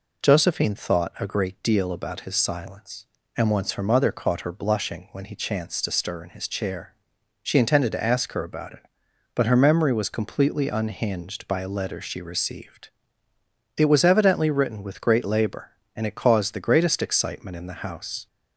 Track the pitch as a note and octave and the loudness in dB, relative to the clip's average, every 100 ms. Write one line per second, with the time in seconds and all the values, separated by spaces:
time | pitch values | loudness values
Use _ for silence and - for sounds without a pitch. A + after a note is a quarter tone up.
0 | _ _ - D3+ - - A2+ G2+ - F2+ | _ _ 6 6 6 2 -2 -2 0 0
1 | E2+ - G2+ G#2 F#2+ - A#2 G#2 F#2 F2 | 0 -6 -4 -2 -2 -2 0 0 0 -4
2 | F2 F2 - - - F2 E2+ G2 - - | -6 -8 -6 -2 -2 -4 -8 -16 -18 -18
3 | _ _ _ - A2 G#2 F#2+ - G2 B2 | _ _ _ 0 2 2 -2 -4 2 2
4 | C3 - - F2 F2+ F2 G2+ G#2+ - E2+ | 2 0 -2 -2 -6 -4 -2 -2 -2 -10
5 | G2+ G2 G2+ G#2 - G2 E2+ - - - | -12 -14 -12 -10 -6 -6 -6 -6 -4 -4
6 | - F2 F2 F#2 - - G2+ F#2 F2+ _ | -4 -8 -12 -12 -8 -4 -4 -6 -12 _
7 | _ _ _ _ - D3 A#2 D3 A#2+ F2 | _ _ _ _ 0 2 4 4 2 -2
8 | A2+ B2 - - F2 E2 E2 - _ _ | 0 0 -2 -6 -6 -8 -10 -16 _ _
9 | _ _ _ - A2 B2 C#3 E3 D3+ A2+ | _ _ _ -2 2 4 4 4 2 0
10 | G2+ - G#2 - C#3 D3+ C#3 A2 A2 F#2+ | -2 -4 -6 0 0 0 -2 -2 -4 -4
11 | G#2+ F#2 E2 - - F#2 F#2+ G2+ F#2+ F2 | -4 -4 -8 -12 -4 -4 -2 -4 -4 -8
12 | - F2+ E2+ F2 - F2 - _ - _ | -10 -10 -6 -2 -2 -4 -16 _ -20 _
13 | _ _ _ _ _ _ _ - D#3 D3 | _ _ _ _ _ _ _ 2 6 6
14 | F3 F#3+ G3 D#3+ D#3 C#3 C3+ G#2 G2 - | 6 6 4 2 0 2 0 -2 -8 -2
15 | - A#2 G2 G#2+ G#2+ - - _ _ - | 2 2 2 0 0 -2 -14 _ _ -6
16 | G#2+ - B2+ A2+ G2+ G2+ G#2 C#3 E3+ - | -6 2 4 4 2 -4 2 2 2 -2
17 | - - E2+ E2+ G#2 F2 F2 F2+ G2 E2 | 0 0 0 -6 -10 -10 -10 -8 -8 -8
18 | - - - _ _ | -10 -12 -14 _ _